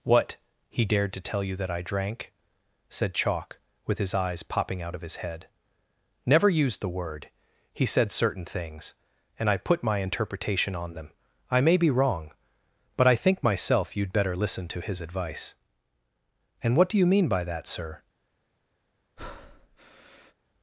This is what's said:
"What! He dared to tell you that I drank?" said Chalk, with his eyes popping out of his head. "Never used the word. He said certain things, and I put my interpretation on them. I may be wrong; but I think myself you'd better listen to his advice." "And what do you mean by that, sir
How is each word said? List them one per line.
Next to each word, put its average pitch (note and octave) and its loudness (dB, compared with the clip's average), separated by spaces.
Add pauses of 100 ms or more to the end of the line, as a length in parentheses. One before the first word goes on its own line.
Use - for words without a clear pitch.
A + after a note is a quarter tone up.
"What! A#2 2 (300)
He - -2
dared G2+ 0
to F#2 -10
tell G2+ -2
you F#2+ -4
that F#2 -4
I F2 -4
drank?" G2 -4 (560)
said G2 -2
Chalk, - -2 (260)
with G#2+ -2
his G2 0
eyes F#2 -2
popping F#2+ -4
out E2+ -6
of E2+ -10
his E2+ -4
head. E2 -8 (800)
"Never E3 4
used D3+ 0
the G2 -4
word. E2+ -8 (420)
He - 0
said A2+ 2
certain F#2 0
things, D#2+ -8 (420)
and A2+ 0
I G2+ 4
put - 0
my G#2+ 0
interpretation G2 -2
on E2+ -8
them. D#2+ -12 (400)
I B2+ 2
may E3 4
be D#3+ 2
wrong; A#2 0 (640)
but B2+ 4
I B2 6
think - 2
myself G#2 2
you'd G2 0
better F#2+ 2
listen F#2 0
to F2+ -4
his G#2+ -4
advice." E2+ -6 (1080)
"And A#2+ 2
what F3+ 4
do G#3 2
you F3+ 6
mean F#3+ 4
by F#2+ 0
that, E2 -6
sir D#2+ -4 (2500)